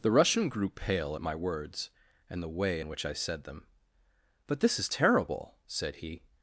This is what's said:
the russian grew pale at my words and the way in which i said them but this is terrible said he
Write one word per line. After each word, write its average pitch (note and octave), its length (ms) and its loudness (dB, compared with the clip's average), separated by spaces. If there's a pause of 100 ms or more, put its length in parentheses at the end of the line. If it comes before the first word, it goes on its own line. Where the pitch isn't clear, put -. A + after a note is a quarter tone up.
the A2+ 100 4
russian F3 380 6
grew G2+ 200 0
pale D#2 460 -2
at - 80 -4
my D#2+ 140 -2
words D#2+ 560 -6 (400)
and F2+ 120 -4
the D#2+ 60 -6
way E2+ 320 0
in D2+ 100 -6
which D#2 180 -6
i D2+ 60 -2
said D2+ 320 -6
them - 220 -12 (800)
but C#3+ 140 -4
this - 180 4
is - 100 -2
terrible G#2+ 720 2 (100)
said - 300 -6
he D#2+ 260 -10 (200)